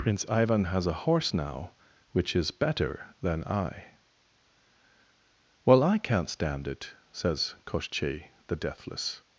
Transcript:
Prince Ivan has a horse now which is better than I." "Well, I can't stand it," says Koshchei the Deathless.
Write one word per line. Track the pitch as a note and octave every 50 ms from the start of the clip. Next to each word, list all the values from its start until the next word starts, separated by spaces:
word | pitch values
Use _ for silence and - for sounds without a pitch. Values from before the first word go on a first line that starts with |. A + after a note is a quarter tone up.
Prince | - A2+ G#2 G2+ -
Ivan | - A2+ A2+ A2+ A2+ A2+ G#2+ G2
has | E2+ F#2 F#2 F2
a | F2 D#2+ - -
horse | D#3+ E3 E3 D#3 -
now | - E2+ C#2+ C#2+ C2 C2 E2 - _ _ _ _ _ _ _ _
which | - F#2 F2 - -
is | F2+ D#2+ -
better | - _ C#3+ D3+ D#3 - D#2+ C2 D2 - - - - _
than | - F2+ E2 D#2+ -
I." | - G2 G#2 F#2 - - - - - - _ _ _ _ _ _ _ _ _ _ _ _ _ _ _ _ _ _ _ _ _ _ _ _ _ _ _ _ _ _ _ _ _ _
"Well, | B2+ C3 C3 C3+
I | F3 G#3
can't | G#3 - - A#2+ F#2 D#2+ -
stand | - _ E2+ D#2 C#2+ C#2+ C#2
it," | C#2 C#2 - - - - - _ _
says | - - - F2 D#2+ C#2+ - - - - _
Koshchei | - - E2 - - - - - C#2+ C#2 D2+ - - _ _ _
the | - F2
Deathless. | D#2 - D2+ - - - - - - - - - - _ _ _